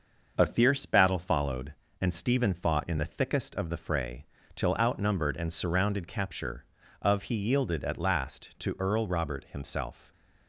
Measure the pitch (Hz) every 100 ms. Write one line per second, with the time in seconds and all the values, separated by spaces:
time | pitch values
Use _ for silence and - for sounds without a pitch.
0 | _ _ _ - - - 120 143 - 104
1 | 92 92 - 76 71 64 69 - _ _
2 | 92 - - 123 117 87 85 76 - 78
3 | 76 - 131 - - - 85 78 - 73
4 | 60 62 - _ _ - 92 - 117 -
5 | 104 95 76 71 82 - 87 90 101 98
6 | 85 - 95 - 64 58 - _ - -
7 | 101 101 - 113 101 139 110 80 73 76
8 | 92 85 67 - - - 104 - 95 110
9 | 104 87 78 69 - 73 69 76 58 -
10 | - _ _ _